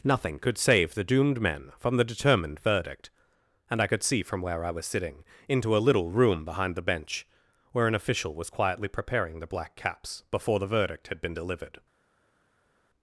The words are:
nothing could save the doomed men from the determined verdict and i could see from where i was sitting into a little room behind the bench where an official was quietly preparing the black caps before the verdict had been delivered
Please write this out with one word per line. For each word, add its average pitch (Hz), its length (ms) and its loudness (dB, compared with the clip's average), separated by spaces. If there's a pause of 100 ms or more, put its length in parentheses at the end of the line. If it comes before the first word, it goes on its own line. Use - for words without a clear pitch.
nothing 107 360 0
could 120 180 -2
save 95 380 4
the 104 80 -2
doomed 135 360 2
men 73 380 -2
from 123 200 0
the 120 60 4
determined 113 560 2
verdict 85 520 -2 (580)
and 113 100 -2
i 110 60 4
could 107 160 0
see 110 220 0
from 95 180 -4
where 85 240 -4
i 87 60 -2
was 85 160 -6
sitting 80 360 -4 (240)
into 113 300 2
a 107 80 4
little 104 240 4
room 98 340 4
behind 87 320 -2
the 90 60 -4
bench 87 460 -4 (440)
where 117 160 2
an 110 80 2
official 104 380 -4
was 82 160 -8
quietly 98 380 -2
preparing 98 520 -4
the 98 80 -10
black 87 280 -8
caps - 560 -8
before 104 260 0
the 98 100 -2
verdict 98 420 -2
had 80 120 -6
been 85 140 -6
delivered 85 460 -8 (1200)